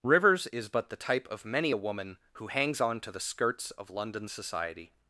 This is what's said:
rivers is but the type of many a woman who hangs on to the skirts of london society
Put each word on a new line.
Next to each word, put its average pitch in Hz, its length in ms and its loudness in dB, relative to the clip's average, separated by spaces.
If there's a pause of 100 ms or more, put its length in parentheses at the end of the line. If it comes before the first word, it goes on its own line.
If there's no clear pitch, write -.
rivers 175 440 6
is 113 240 -6
but - 220 0
the 107 40 -6
type - 340 0
of - 140 -8
many 139 300 0
a 120 60 2
woman 98 420 -4 (140)
who 110 140 -10
hangs 139 320 0
on 117 200 2
to 107 120 -10
the 92 80 -8
skirts - 520 -2
of - 180 -12
london 104 400 -6
society 85 640 -6 (180)